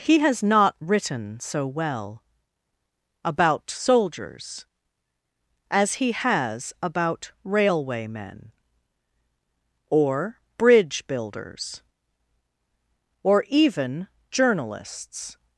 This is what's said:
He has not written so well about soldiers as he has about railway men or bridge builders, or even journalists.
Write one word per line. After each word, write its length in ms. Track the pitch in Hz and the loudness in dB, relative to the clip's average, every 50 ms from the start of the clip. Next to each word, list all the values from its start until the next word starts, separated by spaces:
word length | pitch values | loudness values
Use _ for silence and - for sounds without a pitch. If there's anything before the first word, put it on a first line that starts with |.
He 160 | - - 311 | 4 4 4
has 240 | 320 294 311 247 - | 4 4 2 0 0
not 340 | 214 202 220 214 202 190 - _ | 0 2 4 4 4 4 2 _
written 600 | 156 165 208 202 - - 147 120 107 101 107 117 | -2 -2 0 0 0 -4 -6 -6 -8 -10 -10 -12
so 280 | - - - 151 139 | -10 -6 -4 -4 -4
well 560 | 135 131 156 165 156 135 113 101 101 107 110 _ _ _ _ _ _ _ _ _ _ _ _ _ _ _ _ _ _ _ _ - | -4 -4 -4 -4 -4 -4 -6 -8 -10 -14 -18 _ _ _ _ _ _ _ _ _ _ _ _ _ _ _ _ _ _ _ _ -6
about 460 | 170 156 - 175 160 147 120 _ - | -6 0 2 4 4 2 0 _ -12
soldiers 960 | - - - - 254 240 208 175 - - 101 73 65 - - - - - - _ _ _ _ _ _ _ _ _ _ _ _ _ _ _ _ _ _ _ _ _ | -12 -4 2 4 4 4 4 0 -4 -10 -12 -12 -14 -16 -16 -16 -16 -16 -18 _ _ _ _ _ _ _ _ _ _ _ _ _ _ _ _ _ _ _ _ _
as 260 | - 196 208 - - | 0 0 2 0 0
he 160 | - 269 247 | -2 -2 -2
has 640 | 214 - - 254 214 165 131 113 107 120 - - - _ | -2 -2 -2 0 0 0 0 -2 -6 -8 -10 -14 -10 _
about 520 | - 175 156 175 170 165 165 - - - _ _ _ | -8 -4 -2 -2 -2 -2 -2 -4 -10 -20 _ _ _
railway 640 | 196 196 208 202 202 180 160 139 131 123 113 110 | -2 0 2 2 2 2 0 -2 -4 -6 -6 -6
men 440 | 110 110 110 101 92 92 - - 110 _ _ _ _ _ _ _ _ _ _ _ _ _ _ _ _ _ _ _ _ _ _ _ _ _ _ _ _ | -8 -10 -10 -12 -12 -14 -18 -20 -20 _ _ _ _ _ _ _ _ _ _ _ _ _ _ _ _ _ _ _ _ _ _ _ _ _ _ _ _
or 500 | 151 151 147 135 135 139 170 220 233 _ _ _ _ | 2 2 2 2 0 -2 -4 -6 -8 _ _ _ _
bridge 480 | - 226 240 240 220 190 139 - - - | 2 6 8 8 8 6 2 -6 -12 -6
builders, 760 | - 135 123 113 104 98 101 107 92 - - - - - - _ _ _ _ _ _ _ _ _ _ _ _ _ _ _ _ _ _ _ _ _ _ _ _ _ _ _ _ - | -6 -6 -6 -6 -8 -10 -12 -12 -12 -12 -14 -14 -14 -14 -18 _ _ _ _ _ _ _ _ _ _ _ _ _ _ _ _ _ _ _ _ _ _ _ _ _ _ _ _ 2
or 200 | 190 202 202 - - | 4 4 4 2 2
even 580 | 262 294 320 285 - 156 135 123 131 160 190 _ _ _ _ _ | 4 4 4 4 2 -2 -4 -4 -4 -8 -8 _ _ _ _ _
journalists. 1040 | - - 262 247 214 165 123 107 104 - - - - - - _ - - - - - _ _ _ _ | 0 2 2 2 2 0 -4 -6 -10 -10 -12 -14 -16 -16 -16 _ -16 -16 -16 -16 -18 _ _ _ _